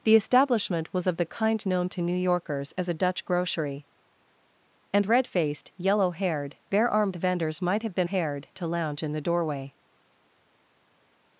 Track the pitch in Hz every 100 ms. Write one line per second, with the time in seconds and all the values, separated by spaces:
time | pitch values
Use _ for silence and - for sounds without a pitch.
0 | - 220 - 247 277 226 - 170 160 185
1 | 175 165 170 - 220 220 185 180 180 -
2 | 170 180 180 175 - 143 139 - 180 160
3 | 185 180 - 180 180 - 147 139 - _
4 | _ _ _ _ _ _ _ _ _ 202
5 | 190 240 254 185 151 143 - - 185 208
6 | 185 165 190 151 143 - _ 196 233 214
7 | 208 175 180 180 160 156 175 208 220 185
8 | 175 190 160 143 - - 165 170 160 147
9 | 151 151 147 175 160 139 135 _ _ _
10 | _ _ _ _ _ _ _ _ _ _
11 | _ _ _